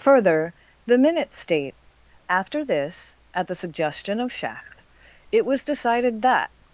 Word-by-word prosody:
Further, 175 - +5 0.3
the 245 +1 +6
minutes 305 +3 +2
state: 145 -6 -1 0.5
"After 195 +12 0
this, 150 - -2 0.2
at 180 -1 -2
the 180 - -3
suggestion 170 +4 -3
of 250 0 -3
Schacht, - - -8 0.5
it 450 0 +4
was 275 -1 +1
decided 240 -5 +1
that 255 0 +3
225 Hz, 135 wpm, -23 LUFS, 170-265 Hz, 0.5 s, the